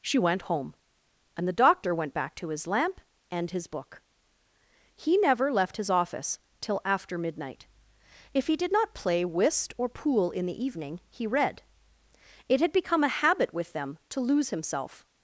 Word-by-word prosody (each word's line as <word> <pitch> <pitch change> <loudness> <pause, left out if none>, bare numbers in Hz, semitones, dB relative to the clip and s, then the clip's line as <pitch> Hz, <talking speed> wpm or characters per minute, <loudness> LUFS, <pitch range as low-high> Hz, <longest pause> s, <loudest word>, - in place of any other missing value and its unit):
She 280 - +1
went 180 -5 +2
home, 155 -7 -3 0.6
and 175 +1 -2
the 185 - 0
doctor 235 - +6
went 160 -4 -3
back - - -4
to 170 - -8
his 155 +1 -4
lamp 310 - 0 0.3
and 175 -1 -4
his 180 -2 -4
book. - - -11 0.9
He 335 +5 +2
never 270 - +4
left 190 -2 +1
his 205 -2 -2
office 175 -1 0 0.2
till 205 -3 -2
after 195 -2 -1
midnight. 165 -2 -7 0.7
If 270 +1 +1
he 315 - +3
did 355 +3 -2
not 435 +1 +2
play 175 -1 0
whist 180 - +2
or 245 0 -1
pool 225 - +1
in 180 - -3
the 180 +8 -5
evening, 165 - -6
he 235 - -7
read. 275 +6 +1 0.9
It 260 +2 +4
had 340 -1 +3
become 335 -4 +3
a - - +5
habit 310 - +3
with 170 0 -5
them 140 0 -6
to 270 - -4
lose 275 +2 +2
himself. 160 - -4
195 Hz, 175 wpm, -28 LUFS, 175-285 Hz, 0.9 s, doctor